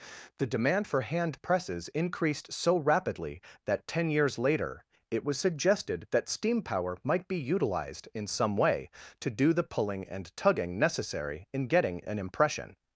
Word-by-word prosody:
The - - +1
demand 185 - +2
for 135 -8 +1
hand 155 +2 -2
presses 175 - -1
increased 160 -2 -1
so 175 +1 +3
rapidly 150 - +1 0.2
that - - -1
ten 165 0 0
years 145 -4 +3
later 140 +6 0 0.2
it 115 +3 -2
was 145 -2 -1
suggested 190 +4 +1
that - - +2
steam 225 +1 +1
power 90 - -3
might 175 +6 +1
be 185 -1 -2
utilized 165 +7 -1
in 105 -2 -6
some 105 0 +1
way - - +2 0.3
to - - -2
do 140 +9 +4
the 175 - +3
pulling 100 - -3
and 95 -1 -10
tugging 180 - +2
necessary 75 +6 -1
in 135 -1 -2
getting 140 - +2
an 105 0 -4
impression. 100 +11 0
145 Hz, 160 wpm, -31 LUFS, 105-170 Hz, 0.3 s, do